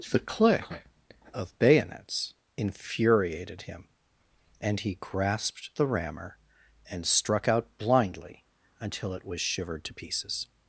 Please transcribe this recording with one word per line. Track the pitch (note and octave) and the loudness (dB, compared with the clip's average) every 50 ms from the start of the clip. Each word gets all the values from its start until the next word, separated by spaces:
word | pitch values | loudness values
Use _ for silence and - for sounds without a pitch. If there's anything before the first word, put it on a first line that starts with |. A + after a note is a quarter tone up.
| A4+ - | -2 2
The | - B2+ | 0 0
click! | - - - - A3 A3+ E3+ - - - - - - - _ _ _ _ - _ _ - - | 2 0 2 4 6 6 6 4 -2 -8 -12 -14 -14 -20 _ _ _ _ -20 _ _ -12 -8
of | A#2+ F#2+ - _ | -8 -8 -8 _
bayonets | _ A#2 B2 D#3 C#3+ G2 F2+ - - G2+ - - - - - _ _ _ _ _ | _ 6 8 8 6 4 0 -10 -16 -12 -10 -8 -8 -8 -10 _ _ _ _ _
infuriated | - G#2+ G2 F#2+ - - - - - A2+ A2+ A2+ G#2+ F#2+ E2+ D#2 E2 F2+ - F2 F2 - | -4 -4 -4 -4 -6 -12 -10 -2 2 6 6 6 6 4 0 -4 -6 -8 -10 -12 -14 -12
him, | - F2+ F2 - _ _ _ _ _ _ _ _ _ _ _ _ _ _ _ | -12 -14 -14 -16 _ _ _ _ _ _ _ _ _ _ _ _ _ _ _
and | - G#2 G#2 G2+ | -2 -2 -2 -2
he | - G#2+ F2+ | -2 -4 -6
grasped | - - - - F#2+ F#2+ G2 G#2 A2 - - - - - - _ | -6 -10 -6 -2 0 2 2 0 0 -4 -8 -8 -10 -18 -12 _
the | - D3+ | -2 0
rammer | C3+ A#2+ F2 E2+ D#2+ D2+ D2+ F2 - - _ _ _ _ _ _ _ _ _ _ - | 0 0 -2 -2 -4 -8 -10 -12 -14 -16 _ _ _ _ _ _ _ _ _ _ -10
and | G2+ F2+ E2 | -10 -6 -2
struck | - - - - - G#2+ G2+ - | 0 0 0 2 2 0 2 4
out | B2 A2+ A#2 A2+ _ _ | 2 2 2 0 _ _
blindly | _ G#2+ A2 B2+ B2+ A2 F#2 F2+ D#2 - - - _ _ _ _ _ _ _ _ _ | _ 2 4 4 4 4 2 -4 -10 -14 -16 -18 _ _ _ _ _ _ _ _ _
until | A2+ G2+ - - - G2 F#2 | -8 -8 -6 -6 -6 -6 -6
it | F#2 - | -6 -6
was | G2 F#2 F2 | -8 -6 -4
shivered | - - - - F2 F2 E2 D2+ - | -4 -4 -4 -4 -4 -6 -6 -8 -8
to | - | -12
pieces. | - - - - - - - - - - - _ _ _ _ | -12 -12 -10 -8 -8 -8 -6 -6 -8 -8 -10 _ _ _ _